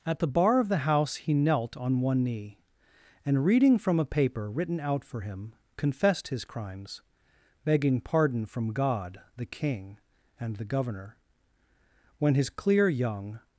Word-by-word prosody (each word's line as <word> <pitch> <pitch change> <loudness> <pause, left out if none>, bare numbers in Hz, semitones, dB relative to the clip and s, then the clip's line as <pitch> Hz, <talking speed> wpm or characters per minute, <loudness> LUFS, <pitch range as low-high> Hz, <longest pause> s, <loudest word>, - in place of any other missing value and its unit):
At 165 -1 -2
the 165 - 0
bar 185 - +4
of 220 -5 0
the 200 - +2
House 150 -1 +1
he 155 - -2
knelt 145 -5 +1
on 125 0 -1
one 130 0 +1
knee, 105 -4 -7 0.6
and 140 -1 +2
reading 250 +6 +7
from 180 -5 +1
a 155 - 0
paper 130 -7 -1
written 170 +6 -3
out 140 -2 -2
for 120 - -9
him 105 +2 -10 0.2
confessed 150 +7 +1
his 130 -6 -6
crimes, 100 -3 -11 0.6
begging 145 -4 +3
pardon 130 -6 +1
from 110 +1 -5
God, 110 -7 -2 0.2
the 120 -1 -7
King, 105 -9 -6 0.4
and 115 -2 -6
the 115 - -8
Governor. 110 -4 -5 1.0
When 150 -1 +3
his 135 -1 +2
clear 200 0 +3
young 115 - -3
130 Hz, 160 wpm, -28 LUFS, 110-155 Hz, 1.0 s, reading